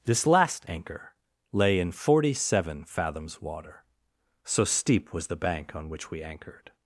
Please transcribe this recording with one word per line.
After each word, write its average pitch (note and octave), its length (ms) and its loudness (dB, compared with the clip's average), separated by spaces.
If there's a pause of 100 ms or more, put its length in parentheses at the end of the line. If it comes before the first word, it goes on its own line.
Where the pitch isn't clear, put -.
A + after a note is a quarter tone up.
This A#2 200 0
last E3+ 420 4
anchor - 480 -12 (360)
lay G2+ 280 4
in F2 120 0
forty D3 440 4
seven E2 500 0
fathoms D#2+ 560 -6
water; D#2 420 -12 (640)
so - 180 0
steep - 480 2
was E2 160 -8
the E2+ 100 -6
bank E2 380 -4
on D#2+ 140 -8
which D#2+ 220 -12
we E2 100 -8
anchored. - 500 -16 (160)